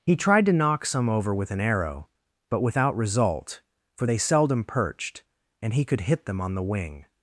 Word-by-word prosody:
He 175 - +5
tried 200 +6 +5
to 195 - +6
knock 150 -2 +2
some 125 -3 0
over 105 -2 0
with 100 0 -4
an 100 0 -3
arrow, 85 -9 -1 0.4
but 115 - -1
without 130 +3 +1
result, 110 -5 -1 0.4
for 125 - -2
they 120 -1 +1
seldom 140 -2 +3
perched, - - -4 0.4
and 110 0 -4
he 145 +2 +1
could 135 0 -1
hit 160 +3 -1
them 95 -2 -5
on 95 0 -4
the 95 - -4
wing. 90 -8 -5
115 Hz, 200 wpm, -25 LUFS, 100-140 Hz, 0.4 s, to